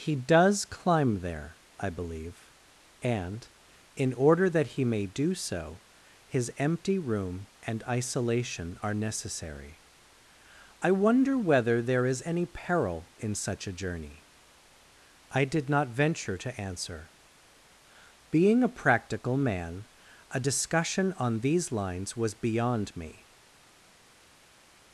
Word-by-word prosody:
He 155 - -1
does 170 +10 +6
climb 145 - +2
there, 80 -5 -9 0.2
I 100 - -4
believe, 85 -1 -11 0.5
and, 110 -2 -3 0.5
in 130 -2 0
order 165 +9 +6
that 160 -7 +1
he 130 +2 -2
may 110 -4 0
do 140 - -1
so, 90 - -6 0.4
his 120 -3 -2
empty 170 +7 0
room 100 - -4 0.2
and 110 -1 -6
isolation 120 - -2
are 105 0 -3
necessary. 90 -9 -6 1.0
I 175 +4 +4
wonder 250 +7 +5
whether 125 - +4
there 125 0 +2
is 130 0 -1
any 170 +1 -1
peril 90 - -2
in 110 -3 -5
such 100 +1 -4
a 100 - -6
journey?" 85 -5 -9 1.1
I 130 - +3
did 145 0 -1
not 145 -1 +2
venture 145 - 0
to 115 +3 -8
answer. 95 -3 -8 1.2
Being 205 +10 +6
a 235 - +4
practical 125 0 +1
man, 95 -7 -3 0.4
a 135 - -2
discussion 165 +8 +1
on 120 -3 -1
these 165 +2 +1
lines 95 -2 -4
was 115 -3 -2
beyond 115 -2 -1
me. 80 -3 -14
120 Hz, 120 wpm, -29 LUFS, 100-150 Hz, 1.2 s, does